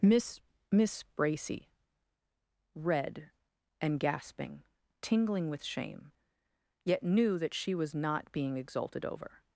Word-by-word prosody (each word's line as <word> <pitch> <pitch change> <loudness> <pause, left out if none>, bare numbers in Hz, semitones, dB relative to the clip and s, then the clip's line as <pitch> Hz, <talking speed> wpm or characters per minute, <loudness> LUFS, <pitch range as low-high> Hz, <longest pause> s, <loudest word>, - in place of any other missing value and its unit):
Miss 230 +4 +7 0.3
miss 210 +1 +5
Bracy, 150 0 -1 1.0
red 160 -3 -1 0.5
and 150 -2 +1
gasping, 140 - -2 0.4
tingling 210 -8 +2
with 145 -1 -6
shame, - - -6 0.7
yet 180 0 +2
knew 200 +2 +5
that 160 -2 -2
she 190 - 0
was 155 -4 -1
not 150 0 -1
being 135 -3 -1
exulted 130 - -4
over. - - -8
160 Hz, 115 wpm, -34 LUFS, 150-195 Hz, 1.0 s, Miss